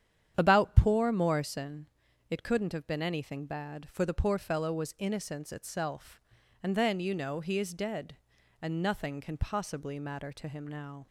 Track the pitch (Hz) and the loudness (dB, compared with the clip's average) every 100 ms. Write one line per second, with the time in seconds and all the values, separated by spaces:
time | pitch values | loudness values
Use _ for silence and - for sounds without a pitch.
0 | _ _ _ - 175 196 202 - 214 220 | _ _ _ 2 8 8 10 8 8 4
1 | 233 214 170 151 147 - 139 151 151 _ | 4 4 4 2 0 -6 -8 -10 -16 _
2 | _ _ _ 165 - 233 190 160 - 151 | _ _ _ -6 0 0 0 -4 -4 -4
3 | 170 160 139 139 143 151 147 151 160 - | -2 -4 -6 -10 -6 -8 -8 -12 -12 -2
4 | 180 180 208 196 - 156 160 160 156 - | 0 2 2 2 0 -2 0 -2 -4 -4
5 | 196 214 - 147 151 - - - 156 143 | -4 -2 -4 -8 -8 -12 -8 -4 -4 -6
6 | - - _ _ _ _ 185 196 233 185 | -16 -20 _ _ _ _ -2 2 2 2
7 | 185 190 139 151 160 196 196 170 208 190 | -2 -2 -4 -4 -2 -2 -2 -4 -4 -4
8 | 156 - _ _ _ _ 160 165 190 202 | -8 -18 _ _ _ _ -4 0 0 0
9 | 147 143 147 151 - 208 185 147 143 143 | -4 -6 -8 -4 -2 -2 -4 -8 -6 -6
10 | 147 143 143 143 156 143 147 147 143 143 | -8 -8 -10 -10 -12 -10 -10 -10 -10 -14
11 | 135 | -16